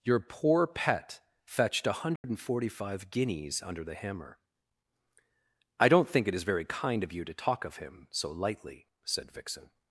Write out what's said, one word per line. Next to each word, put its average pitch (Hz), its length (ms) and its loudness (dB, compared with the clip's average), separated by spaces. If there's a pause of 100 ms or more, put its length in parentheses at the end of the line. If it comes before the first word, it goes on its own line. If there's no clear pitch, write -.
Your 120 160 4
poor 165 480 2
pet - 540 -2 (240)
fetched - 420 0
a 107 40 2
hundred 160 380 -4
and 110 100 -2
forty 120 300 -2
five 98 400 -8
guineas 87 520 -2
under 85 220 -8
the 80 120 -8
hammer." 95 440 -8 (1400)
"I 120 100 8
don't 165 180 8
think 113 200 2
it 92 80 0
is 90 80 -2
very 87 220 0
kind 117 380 -2
of 87 80 -6
you 85 140 -6
to 80 80 -12
talk - 320 -2
of - 120 -10
him 69 340 -14
so - 200 -4
lightly," 82 560 -4 (160)
said - 280 -6
Vixen. - 400 -12 (180)